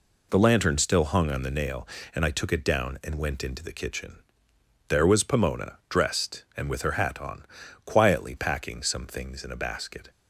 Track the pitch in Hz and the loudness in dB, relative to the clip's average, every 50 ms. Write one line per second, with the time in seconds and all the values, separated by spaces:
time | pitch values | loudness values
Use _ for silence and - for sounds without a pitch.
0 | _ _ _ _ _ _ - 95 107 117 120 107 - 82 71 73 - - 95 87 | _ _ _ _ _ _ 4 6 6 8 6 6 4 2 2 2 2 4 4 2
1 | 78 73 - 92 85 76 69 67 65 65 67 73 73 67 65 60 - - - - | 4 4 2 2 2 2 -2 -4 -4 -4 -2 -2 -2 -4 -6 -8 -10 -12 -16 -16
2 | - - - - 80 76 73 - - - 87 80 71 - 76 67 62 64 69 - | -16 -8 -4 -2 -2 0 0 -2 -2 -2 -2 0 0 0 0 0 -2 -6 -8 -8
3 | - 78 76 73 78 76 71 69 - 67 65 - 82 - - - - - - - | -8 -8 -6 -4 -4 -4 -4 -6 -6 -8 -8 -10 -12 -14 -12 -10 -10 -8 -8 -10
4 | - - - - _ _ _ _ _ _ _ _ _ _ _ _ _ _ 73 73 | -12 -12 -20 -20 _ _ _ _ _ _ _ _ _ _ _ _ _ _ 2 4
5 | 78 87 107 104 - - - 120 98 76 62 60 50 - - _ _ _ - 90 | 6 6 6 6 4 2 2 2 4 2 0 -2 -8 -10 -12 _ _ _ 0 2
6 | 78 - - - - - - - _ _ _ - 73 71 65 - - 78 73 - | 2 2 0 -4 -6 -6 -10 -16 _ _ _ -6 -4 -4 -4 -2 -2 -2 -2 0
7 | 98 69 - - 71 67 - - - _ - - - - - _ _ - - 107 | -2 -2 -4 -8 -12 -12 -12 -14 -18 _ -20 -20 -20 -20 -20 _ _ 2 6 6
8 | 110 104 85 58 50 62 64 - - - 73 69 - - 57 60 - - - 60 | 8 8 6 4 -2 -8 -8 -4 -2 -2 -2 -4 -6 -10 -10 -6 -4 -4 -4 -4
9 | 58 - - 62 64 65 64 - - 64 62 60 - 58 57 - - - - - | -8 -8 -8 -10 -8 -8 -12 -12 -12 -12 -8 -6 -6 -6 -6 -8 -10 -12 -12 -16
10 | - - _ _ _ | -18 -18 _ _ _